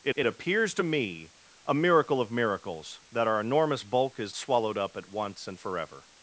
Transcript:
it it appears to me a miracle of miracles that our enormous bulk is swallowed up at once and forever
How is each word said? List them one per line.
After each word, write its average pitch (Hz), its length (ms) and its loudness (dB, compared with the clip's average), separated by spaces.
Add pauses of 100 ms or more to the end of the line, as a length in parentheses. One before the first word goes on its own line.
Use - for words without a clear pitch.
it 131 120 0
it 135 120 0
appears 190 480 0
to 196 100 0
me 104 480 -2 (320)
a 143 100 0
miracle 151 460 4
of 107 100 -2
miracles 101 720 -2 (120)
that 117 160 2
our 110 120 2
enormous 139 440 0
bulk 127 360 0
is 104 160 -6
swallowed 110 420 0
up 98 200 -2
at 90 120 -12
once 101 380 -6
and 95 120 -10
forever 80 500 -8 (140)